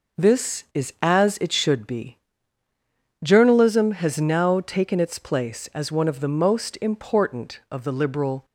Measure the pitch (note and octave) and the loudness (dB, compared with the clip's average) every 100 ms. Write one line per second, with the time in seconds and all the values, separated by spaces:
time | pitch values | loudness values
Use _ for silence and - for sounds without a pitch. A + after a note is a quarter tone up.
0 | _ - F#3+ B3+ - - - D3 C3 _ | _ 0 2 2 -2 -10 -8 -8 -8 _
1 | E3 F#3 G3+ G3 - - - C3 G#2+ A#2+ | 2 4 2 0 -4 -2 0 -2 -4 -10
2 | B2 _ _ _ _ _ _ _ _ _ | -12 _ _ _ _ _ _ _ _ _
3 | _ _ D3 G#3 A#3+ A#3+ A3+ A3 G#3+ F#3 | _ _ 4 6 8 6 4 4 0 -2
4 | E3+ D3 D#3 D#3+ F3+ F#3 F#3 G3 F#3 F3+ | -4 -2 0 2 2 0 -2 -4 -2 -2
5 | E3+ - - C#3 A#2+ A2+ - D3+ C#3+ D#3 | -2 -6 -4 -4 -4 -10 -12 -8 -4 -2
6 | D#3+ C3+ C#3+ D3 F3+ A3+ - - A3 G#3+ | -2 -2 -4 0 0 0 -6 -6 -6 -6
7 | - G#3+ F#3+ B2 A2 - _ C3+ C3+ C3 | -2 0 0 -4 -12 -16 _ -10 -6 -4
8 | D3 C#3 C#3 C3+ _ | -4 -2 -4 -6 _